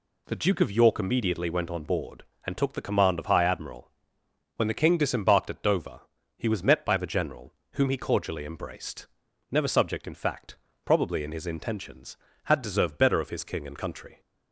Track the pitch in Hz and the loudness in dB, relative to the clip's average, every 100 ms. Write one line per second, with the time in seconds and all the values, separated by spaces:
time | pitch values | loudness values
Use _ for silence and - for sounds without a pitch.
0 | _ _ - 107 170 196 135 101 117 - | _ _ -8 -2 0 2 2 6 6 6
1 | 95 127 98 82 87 87 85 85 78 87 | -2 0 0 -2 0 -2 -2 -6 -2 -2
2 | 65 - - _ - 92 139 - - 101 | -2 -14 -20 _ -8 -2 -2 -2 -2 4
3 | 95 87 82 92 87 87 73 62 _ _ | 4 2 2 4 4 0 -6 -12 _ _
4 | _ _ _ _ _ - 107 110 160 170 | _ _ _ _ _ -4 -2 2 2 4
5 | 143 117 104 98 - 98 104 98 73 64 | 0 2 4 4 2 -2 0 0 -2 -16
6 | _ _ _ _ 113 107 95 151 - 95 | _ _ _ _ 0 2 2 2 2 -2
7 | 90 98 80 62 64 _ _ - 139 135 | 0 -2 -4 -8 -16 _ _ -2 -2 -2
8 | - 113 - 80 73 80 71 - - - | 0 0 0 -8 -8 -8 -10 -10 -14 -14
9 | - _ _ _ _ 139 139 135 95 87 | -18 _ _ _ _ -2 0 0 0 -4
10 | - 78 95 - - - _ _ - 160 | -8 -4 -4 -4 -18 -20 _ _ 0 0
11 | 101 82 76 80 85 82 - 104 - 62 | 2 -2 -4 -6 -6 -6 -6 -6 -10 -16
12 | - - _ _ - 151 113 95 87 78 | -18 -20 _ _ 0 0 2 0 0 2
13 | 131 90 78 85 - 85 71 69 92 - | 2 2 -2 -8 -6 -8 -8 -8 -8 -8
14 | - - _ _ _ | -16 -20 _ _ _